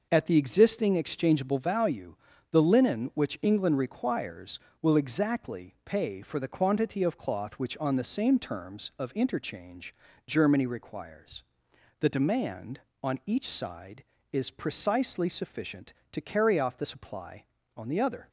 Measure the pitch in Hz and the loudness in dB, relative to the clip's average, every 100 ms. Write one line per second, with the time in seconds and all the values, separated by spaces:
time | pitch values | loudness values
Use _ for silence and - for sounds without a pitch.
0 | _ 165 - 160 131 185 226 - 208 180 | _ 2 4 2 4 6 6 6 2 2
1 | - - 165 151 131 139 156 214 220 113 | 0 0 4 4 2 -2 -2 0 0 -2
2 | 87 - _ _ _ 160 156 226 254 117 | -10 -20 _ _ _ 4 6 6 6 2
3 | 127 - 147 - 208 208 185 139 131 - | -4 0 -2 0 2 2 2 0 -2 -4
4 | 240 233 104 85 92 - _ _ 160 151 | -4 -2 -6 -12 -14 -14 _ _ 2 2
5 | 139 120 208 233 - 95 90 _ - 202 | 2 -2 -2 -2 -6 -10 -12 _ -4 -2
6 | 147 95 - 151 131 - 185 208 226 202 | -2 -6 -6 -6 -6 0 2 2 0 0
7 | 180 - - 104 104 - 127 - 147 131 | -2 -2 -4 -4 -6 -6 -6 -2 0 0
8 | 120 - 233 262 - 104 87 104 - - | -2 0 2 2 0 -8 -8 -12 -14 -8
9 | 127 208 254 - - 95 87 90 - _ | -8 -2 -2 -2 -6 -12 -14 -16 -16 _
10 | - _ - 156 151 139 127 120 - 101 | -20 _ -2 4 6 4 2 -4 -10 -14
11 | 82 78 - - _ _ _ _ _ _ | -12 -18 -20 -20 _ _ _ _ _ _
12 | 151 139 143 254 143 92 95 135 _ _ | 0 2 0 0 -2 -8 -12 -14 _ _
13 | 135 131 - 233 - - 101 85 95 117 | -6 -6 -4 -4 -2 -6 -6 -10 -16 -20
14 | _ _ _ 139 131 - 160 - - 226 | _ _ _ -4 -4 -6 -4 0 0 0
15 | 254 - 175 - - - 95 95 - _ | -2 -2 -4 -4 -8 -8 -10 -12 -18 _
16 | _ - - 208 220 180 127 - 131 - | _ -10 -4 0 2 2 0 -4 -10 -10
17 | - 101 87 95 _ _ _ - 113 165 | -14 -12 -12 -18 _ _ _ -12 -4 -2
18 | 247 - - | -2 -4 -14